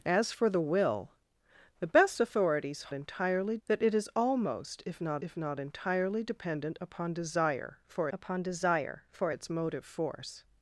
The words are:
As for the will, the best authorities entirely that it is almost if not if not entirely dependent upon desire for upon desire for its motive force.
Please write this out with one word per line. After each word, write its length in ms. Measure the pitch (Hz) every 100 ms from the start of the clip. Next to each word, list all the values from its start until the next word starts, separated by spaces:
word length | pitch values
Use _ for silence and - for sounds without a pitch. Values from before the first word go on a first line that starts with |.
As 260 | - 180 233
for 180 | - 226
the 120 | 185
will, 500 | 151 185 170 107 - _ _ _ _ - - _
the 60 |
best 340 | 165 311 381 -
authorities 720 | 233 220 180 151 143 147 -
entirely 640 | 139 147 - 185 185 196 226 -
that 140 | 208
it 120 | 220
is 160 | 214 208
almost 680 | 226 240 269 185 110 - -
if 160 | - 170
not 240 | 165 147
if 160 | 170 -
not 240 | 151 139
entirely 640 | 139 - 190 185 185 214
dependent 540 | 226 226 175 151 151 -
upon 320 | 170 - 170
desire 680 | 170 165 170 160 135 - - _
for 220 | - 151
upon 300 | 190 - 185
desire 640 | 180 170 180 165 131 - _
for 200 | - 175
its 180 | 127 -
motive 380 | 165 165 143 -
force. 580 | - 156 - 143 - _ _